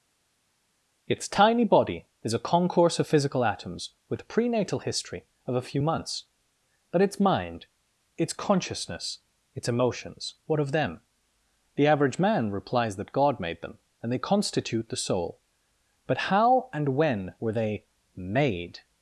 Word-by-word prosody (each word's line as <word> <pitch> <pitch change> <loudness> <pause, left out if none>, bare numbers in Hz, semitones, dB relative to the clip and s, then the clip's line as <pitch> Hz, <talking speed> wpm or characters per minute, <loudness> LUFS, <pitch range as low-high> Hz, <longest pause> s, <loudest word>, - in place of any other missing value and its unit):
Its - - -2
tiny 225 +4 +6
body 85 - +3 0.2
is 115 - -2
a 115 - 0
concourse 170 -1 +3
of 155 - +1
physical 140 -4 +2
atoms - - -4 0.2
with - - -7
prenatal 215 - 0
history - - -5 0.2
of 125 - -2
a 125 - +1
few 140 +3 -4
months. 160 +3 -2 0.7
But 175 - +3
its 200 0 +3
mind, 90 - +1 0.5
its 165 - -1
consciousness, 195 -5 -2 0.3
its - - -7
emotions, 125 0 -2
what 155 -1 +1
of 140 -2 -2
them? 150 - -1 0.8
The 145 - +5
average 145 -4 +4
man 195 - +2
replies 105 +2 -2
that 100 - -10
God 140 -2 +3
made 85 0 -6
them - - -12 0.2
and 115 - -4
they 125 - 0
constitute 195 - -1
the - - -6
soul. - - -2 0.7
But - - 0
how 240 +6 +4
and 150 -2 -1
when 130 - 0
were 115 -1 -2
they 110 -2 -3 0.3
"made"? 95 -1 -1
140 Hz, 145 wpm, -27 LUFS, 115-180 Hz, 0.8 s, tiny